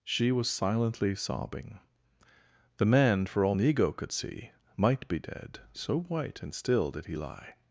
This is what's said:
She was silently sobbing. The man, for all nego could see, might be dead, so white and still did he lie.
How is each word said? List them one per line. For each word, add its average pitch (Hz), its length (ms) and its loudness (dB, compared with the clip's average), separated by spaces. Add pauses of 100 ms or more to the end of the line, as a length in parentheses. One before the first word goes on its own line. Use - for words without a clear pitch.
She 120 280 0
was 120 180 0
silently 104 640 0
sobbing. - 640 -6 (960)
The - 80 4
man, 110 420 6
for 98 180 2
all 98 100 4
nego 107 380 4
could - 220 -8
see, - 380 -10 (260)
might 120 320 2
be 82 100 0
dead, - 400 -12 (140)
so 143 280 -2
white 165 400 -6
and 80 140 -10
still 101 360 0
did 78 160 -10
he 80 100 -6
lie. 73 420 -10 (140)